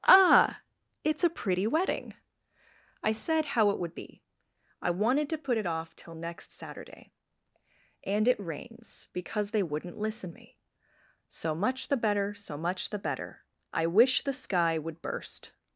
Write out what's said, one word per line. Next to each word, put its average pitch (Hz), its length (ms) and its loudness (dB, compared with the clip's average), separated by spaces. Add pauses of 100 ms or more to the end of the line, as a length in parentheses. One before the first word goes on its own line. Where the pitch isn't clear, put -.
Ah! 349 580 6 (420)
it's 302 200 2
a 339 60 4
pretty 196 380 0
wedding! 302 480 -2 (880)
I - 80 2
said 311 340 2
how 214 240 2
it 196 100 0
would 170 160 -4
be. - 280 -10 (580)
I - 100 -2
wanted 247 380 0
to 320 80 -2
put 262 200 -2
it 214 80 -2
off 165 300 -4
till 165 200 -12
next 165 360 -8
Saturday; - 600 -10 (920)
and 208 240 2
it 254 120 4
rains - 760 -8
because 202 380 -4
they 208 120 2
wouldn't 156 340 -4
listen 214 360 -4
me! - 260 -20 (680)
So 160 260 -2
much 233 340 0
the 269 80 2
better, 208 380 0
so 202 220 -8
much 180 320 -2
the 208 100 -4
better! 131 460 -4 (280)
I 165 140 0
wish 180 360 6
the 269 100 -2
sky 170 460 0
would 160 220 -6
burst!" - 520 -6 (240)